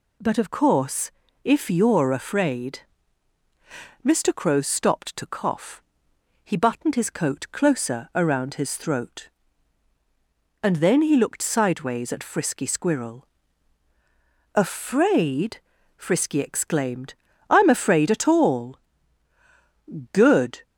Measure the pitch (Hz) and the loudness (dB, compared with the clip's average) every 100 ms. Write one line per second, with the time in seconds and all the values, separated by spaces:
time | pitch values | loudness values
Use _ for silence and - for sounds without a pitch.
0 | _ _ 226 220 208 - 294 160 135 - | _ _ -2 -2 -4 0 2 2 0 -6
1 | - _ _ _ - - - 170 233 196 | -8 _ _ _ 0 0 2 2 4 4
2 | 131 131 - 202 170 123 127 - _ _ | 2 -2 -2 -2 -2 -2 -8 -12 _ _
3 | _ _ _ _ _ _ _ - - _ | _ _ _ _ _ _ _ -20 -20 _
4 | 247 320 - - 180 143 147 - 208 - | 0 2 0 -2 0 0 0 0 0 -2
5 | - - - - 175 - - - _ _ | -6 -14 -12 -6 -6 -6 -12 -20 _ _
6 | _ _ _ _ _ 185 226 - 320 262 | _ _ _ _ _ 0 0 0 -2 -2
7 | 220 - 180 156 - - 285 262 - 120 | -4 -2 -4 -4 -10 0 2 2 -2 -6
8 | - 175 170 131 131 - 139 - - 131 | -4 -2 0 0 -4 -6 -6 -6 -4 -4
9 | 123 - - _ _ _ _ _ _ _ | -4 -14 -20 _ _ _ _ _ _ _
10 | _ _ _ _ _ _ 208 165 165 277 | _ _ _ _ _ _ -2 2 4 4
11 | 311 294 214 - - - 208 156 131 120 | 4 4 2 -2 -4 0 0 0 -4 -6
12 | 120 135 - 160 - - 131 - 180 143 | -6 -10 -8 -6 -6 -6 -6 -4 -2 -2
13 | 117 120 _ _ _ _ _ _ _ _ | -6 -14 _ _ _ _ _ _ _ _
14 | _ _ _ _ _ 202 185 - - 262 | _ _ _ _ _ -2 -2 -4 -4 0
15 | 381 339 156 131 214 - _ _ _ _ | 2 2 0 -2 -4 -8 _ _ _ _
16 | - 180 - 147 - - - 156 131 123 | -4 -2 0 -4 -4 -8 -4 -4 -4 -8
17 | 131 - _ _ _ 359 392 247 - 165 | -14 -20 _ _ _ 4 6 4 4 2
18 | 151 220 - 330 240 127 120 - _ _ | 2 0 2 2 2 0 -6 -18 _ _
19 | _ _ _ _ _ _ _ _ - 165 | _ _ _ _ _ _ _ _ -16 -16
20 | 123 190 254 190 123 - _ | -6 2 4 4 0 -8 _